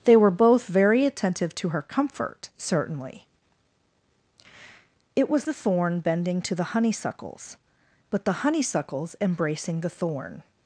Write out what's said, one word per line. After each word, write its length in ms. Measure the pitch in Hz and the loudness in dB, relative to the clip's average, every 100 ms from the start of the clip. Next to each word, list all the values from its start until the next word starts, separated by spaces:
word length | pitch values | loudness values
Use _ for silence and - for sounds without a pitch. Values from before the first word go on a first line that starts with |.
They 100 | - | 8
were 160 | 226 208 | 8 8
both 340 | 175 233 247 | 6 6 6
very 400 | - 180 202 233 | 2 2 4 4
attentive 480 | 277 - 190 180 170 | 0 0 -4 -2 -6
to 140 | - 180 | -4 -4
her 120 | 156 | -4
comfort, 680 | - - 294 - - - - _ | -4 -4 -4 -4 -10 -10 -20 _
certainly. 680 | - 165 - 147 127 - _ _ _ _ _ _ _ _ _ _ _ _ - - - - _ _ _ | -2 -2 -2 -8 -10 -16 _ _ _ _ _ _ _ _ _ _ _ _ -20 -20 -20 -20 _ _ _
It 140 | - 269 | 0 2
was 180 | 294 | 0
the 100 | - | -2
thorn 460 | 294 214 180 175 175 | -4 -2 0 0 0
bending 420 | 165 165 175 180 | 0 0 -2 -4
to 140 | - 175 | -4 -4
the 160 | 170 | -2
honeysuckles, 840 | 226 226 208 - - 85 - - - _ _ _ _ _ | 0 0 -2 -8 -10 -16 -16 -20 -20 _ _ _ _ _
but 160 | 202 202 | -4 -2
the 180 | 180 | 0
honeysuckles 720 | 277 320 254 165 - 139 165 - | 0 0 -2 -4 -4 -8 -8 -4
embracing 600 | 202 170 156 156 - 165 | -2 0 -2 -2 -4 -6
the 80 | 165 | -6
thorn. 540 | - 170 143 87 - - _ | -4 -6 -6 -10 -16 -20 _